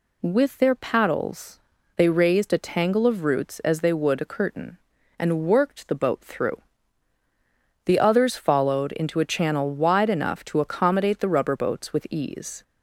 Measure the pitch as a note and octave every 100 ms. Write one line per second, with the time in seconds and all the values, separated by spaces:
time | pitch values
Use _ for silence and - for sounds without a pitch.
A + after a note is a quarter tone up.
0 | _ _ F3 G3 C#4 - C4 B3+ - A#3
1 | G3+ D3+ - - - - _ _ _ -
2 | E3+ E3 F3 F#3 G#3 E3+ - F3+ F3 G3+
3 | A#3+ G#3+ D#3 C3+ - - D#3 D#3+ E3+ E3
4 | D3 C3+ - - G#3 - - F3+ _ _
5 | _ - F3 E3 D#3+ A#3 C#4+ - - C#3+
6 | C3 - - - A#2+ - _ _ _ _
7 | _ _ _ _ _ _ _ _ - F#3
8 | G#3+ A3+ B3+ - - C#3+ C#3 C3+ C#3+ -
9 | D#3 D#3+ D#3 - D#3+ D3 C#3+ C#3+ D#3+ F#3+
10 | G#3+ F3 - - - D#3 D3 - F3+ F#3+
11 | G3+ G#3 G3 D#3 C#3 C#3 - A#2 - D#3
12 | - D#3 C3+ - - - _ _